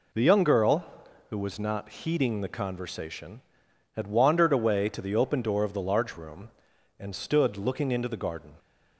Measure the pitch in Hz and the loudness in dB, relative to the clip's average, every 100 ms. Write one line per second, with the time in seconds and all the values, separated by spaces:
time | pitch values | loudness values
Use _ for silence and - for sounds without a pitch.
0 | _ 110 131 208 156 123 107 156 - - | _ 2 6 6 6 6 6 2 -2 -20
1 | - - _ 104 101 - 107 107 - - | -20 -20 _ -4 -4 -4 -4 -4 -6 -8
2 | 160 165 127 107 95 - 98 90 90 - | -4 0 0 0 -4 -4 -6 -6 -8 -8
3 | 80 - 80 117 _ _ _ _ _ - | -10 -10 -14 -16 _ _ _ _ _ -10
4 | 101 107 135 170 165 135 110 101 104 - | -2 4 4 4 4 4 2 2 0 -4
5 | 95 104 123 139 110 101 104 98 92 104 | -2 0 0 -2 0 0 -2 -4 0 0
6 | 117 - 80 78 107 _ _ _ _ _ | 0 -8 -12 -14 -16 _ _ _ _ _
7 | 98 95 - 147 127 101 104 131 139 123 | -12 -10 0 2 2 0 -4 -2 -2 -2
8 | 120 104 95 82 73 73 _ _ _ | -2 -4 -4 -6 -12 -20 _ _ _